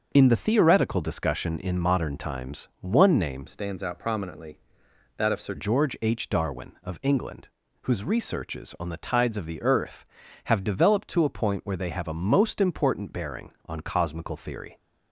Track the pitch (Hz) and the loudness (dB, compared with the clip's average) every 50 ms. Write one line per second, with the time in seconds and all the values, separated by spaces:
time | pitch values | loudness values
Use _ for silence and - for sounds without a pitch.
0 | _ _ _ 143 135 127 117 - - - 226 233 175 160 175 196 135 - - 92 | _ _ _ 6 8 8 6 4 2 2 4 6 6 6 6 6 4 0 0 -2
1 | 78 80 - - - 82 76 - - 85 80 - - 92 90 90 87 90 92 90 | -2 -2 -4 0 0 0 0 0 -2 -4 -4 -2 -2 -2 0 2 2 2 2 2
2 | 82 76 71 - - 80 67 64 64 65 71 - - _ _ _ - 92 98 135 | 0 -2 -4 -4 -6 -6 -6 -6 -6 -8 -8 -10 -10 _ _ _ -6 2 4 6
3 | 180 196 170 110 85 71 65 - - - - - 101 101 98 - 95 90 - - | 6 6 6 4 2 0 -4 -8 -10 -14 -10 -8 -8 -6 -6 -6 -6 -8 -8 -4
4 | - 117 113 104 98 90 71 80 80 78 73 _ _ _ _ _ _ _ _ _ | -4 -4 -2 -2 -4 -6 -8 -12 -14 -14 -14 _ _ _ _ _ _ _ _ _
5 | _ _ _ - 110 107 104 - - - 98 90 - 101 113 135 151 131 - - | _ _ _ -2 0 0 0 -2 -4 -8 -8 -4 -2 0 2 2 0 -2 -2 -2
6 | - 110 117 - - _ - 87 80 76 65 62 58 - - _ _ 92 87 - | -2 -2 0 -2 -2 _ 0 0 0 -2 -6 -8 -12 -14 -16 _ _ -10 -10 -4
7 | - 139 143 120 71 55 - - - - _ _ _ _ _ _ _ - 123 95 | 0 0 0 0 0 -6 -10 -12 -18 -20 _ _ _ _ _ _ _ -2 -2 0
8 | 101 139 214 240 - - 95 71 65 - - - 55 - - _ 87 87 85 - | 0 -2 -2 -2 -2 -2 -4 -4 -4 -6 -10 -10 -10 -12 -10 _ -6 -6 -6 -6
9 | - - - 120 123 120 101 104 82 80 82 78 - 127 135 110 80 - - - | -4 -2 0 2 2 2 0 -4 -6 -6 -8 -2 0 2 2 2 0 -4 -10 -20
10 | - _ _ - - - - - _ - 120 98 95 104 95 101 160 202 214 190 | -20 _ _ -20 -20 -20 -20 -18 _ 0 0 0 2 -2 2 4 4 4 4 2
11 | - - - 175 160 139 - - 117 104 101 92 _ 101 98 85 92 87 82 92 | -2 -2 0 2 2 2 0 0 0 0 0 -2 _ -4 -4 -2 -4 -4 -4 -4
12 | 82 82 80 82 87 101 127 175 226 220 - - 196 190 - - 151 135 - - | -4 -4 -4 -2 0 2 4 4 4 2 2 0 0 0 0 0 0 0 0 -2
13 | 104 - - 92 82 73 64 55 - - _ _ _ - 82 80 - - - 92 | -6 -8 -6 -6 -6 -6 -8 -10 -12 -14 _ _ _ -8 -8 -6 -6 -2 0 0
14 | 85 76 76 80 80 - 80 - - - 67 53 50 - - _ _ _ _ _ | 0 0 -2 -8 -6 -6 -8 -8 -8 -10 -8 -8 -10 -12 -16 _ _ _ _ _
15 | _ _ | _ _